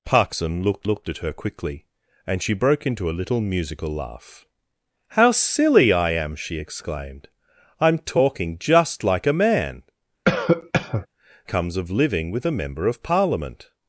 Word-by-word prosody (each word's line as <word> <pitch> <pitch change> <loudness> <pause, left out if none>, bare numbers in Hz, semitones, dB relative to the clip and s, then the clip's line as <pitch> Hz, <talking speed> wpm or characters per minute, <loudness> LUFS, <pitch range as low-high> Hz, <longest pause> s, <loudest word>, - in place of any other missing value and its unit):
Parkson 85 +2 +1
looked 100 0 -2
looked 105 -1 -3
at - - -5
her - - -5
quickly, 70 -1 -8 0.4
and 95 -1 -3
she 110 - 0
broke 145 +8 +2
into 110 -11 -2
a 80 - -6
little 115 +6 -1
musical 85 -6 -4
laugh. 75 -4 -11 0.6
"How 235 +2 +6
silly 255 +5 +6
I 85 -1 +2
am!" 80 -2 -3
she - - -6
exclaimed. 70 -2 -9 0.5
"I 160 - +6
am 165 - +3
talking 130 - 0
just 165 - +3
like 95 +5 +1
a 145 +4 +2
man. 220 +2 +1 1.6
Comes 85 0 -3
of 95 -1 -5
living 95 - 0
with 120 - -4
a 170 - 0
Member 70 - -3
of 120 - -4
Parliament." 165 - -1
95 Hz, 150 wpm, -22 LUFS, -, 1.6 s, How